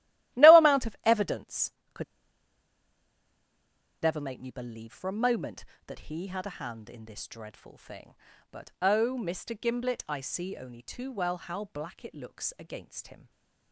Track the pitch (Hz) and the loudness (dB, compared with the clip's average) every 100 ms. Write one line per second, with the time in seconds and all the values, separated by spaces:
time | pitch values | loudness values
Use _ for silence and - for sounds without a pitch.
0 | _ _ _ - 302 330 311 277 214 - | _ _ _ 10 12 12 10 4 0 -2
1 | 220 220 175 117 - - - _ _ - | 2 2 2 -4 -6 -8 -8 _ _ -12
2 | 160 _ _ _ _ _ _ _ _ _ | -12 _ _ _ _ _ _ _ _ _
3 | _ _ _ _ _ _ _ _ _ _ | _ _ _ _ _ _ _ _ _ _
4 | 160 151 143 131 131 127 123 113 113 - | -2 -2 -8 -8 -12 -10 -10 -10 -14 -8
5 | 185 208 247 233 135 95 - - - - | -8 -2 0 0 -4 -10 -18 -20 -14 -12
6 | - 156 185 185 - - 131 113 107 110 | -8 -8 -6 -8 -10 -8 -10 -10 -14 -14
7 | 110 104 - 113 110 - - 120 - 101 | -14 -14 -14 -12 -14 -14 -20 -20 -16 -16
8 | - - - - _ 113 - _ 185 214 | -16 -20 -20 -20 _ -16 -16 _ 0 2
9 | 233 254 180 185 - 220 233 240 254 240 | 0 -2 -6 -8 -10 -4 -4 -2 -4 -4
10 | - 143 135 - 185 - 127 120 - - | -6 -8 -6 -8 -8 -8 -12 -14 -14 -10
11 | 262 226 175 180 - 180 208 147 160 - | -8 -4 -4 -4 -6 -8 -8 -8 -10 -12
12 | 233 151 127 - - - 165 127 87 - | -14 -12 -14 -10 -10 -10 -12 -12 -12 -16
13 | - - - _ _ _ _ | -16 -20 -20 _ _ _ _